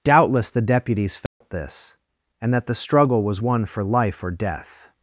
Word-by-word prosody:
Doubtless 145 -6 +5
the 120 - -1
deputies 115 -5 0
felt - - -13
this, - - -8 0.5
and 115 +2 -1
that 120 -2 0
the 120 - -3
struggle 130 0 +4
was 105 -1 -2
one 120 +1 0
for 105 +1 -6
life 110 -2 0
or 90 - -5
death. 85 - -8
120 Hz, 180 wpm, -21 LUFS, 105-125 Hz, 0.5 s, Doubtless